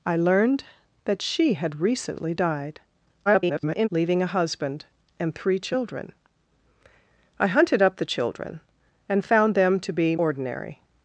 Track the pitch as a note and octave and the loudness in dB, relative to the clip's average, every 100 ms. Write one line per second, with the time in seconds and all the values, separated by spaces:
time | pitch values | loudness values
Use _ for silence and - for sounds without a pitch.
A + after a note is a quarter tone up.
0 | - E3+ E3+ F#3+ A#3 C4+ - - _ _ | -2 0 2 4 2 0 -4 -20 _ _
1 | - G3 - - D#4+ D#3+ D#3+ D3 F#3+ B3+ | -4 -4 -4 0 0 2 -2 0 -2 -2
2 | - - D#3+ E3+ F3 D3 C#3+ - _ _ | -6 -6 -6 -2 -2 -2 -6 -12 _ _
3 | _ _ G3+ G3+ F3 F#3+ D3+ D#3+ A3 E3 | _ _ 2 4 2 0 -2 -2 0 0
4 | E3+ F3+ F3+ F#3 E3+ - C#3+ D3 - _ | 2 2 0 0 -2 -2 -6 -6 -14 _
5 | _ _ E3+ - G3 F#3 - C4 A#3+ C#3 | _ _ -4 -2 -2 -2 -2 -4 -4 -8
6 | - _ _ _ _ _ _ _ - _ | -12 _ _ _ _ _ _ _ -20 _
7 | _ _ _ _ G3 G#3+ E4+ A3 F#3+ F#3+ | _ _ _ _ 0 2 2 4 2 2
8 | D#3+ - A#2+ - - D#3+ _ _ _ _ | -6 -2 -4 -4 -10 -12 _ _ _ _
9 | - G3+ - A3+ A3 G3 F#3 F#3+ F#3 E3+ | -2 -2 4 4 4 4 2 2 -2 0
10 | E3 E3 E3 C#3 B2+ B2 - - _ _ | 0 2 0 -2 -6 -6 -10 -14 _ _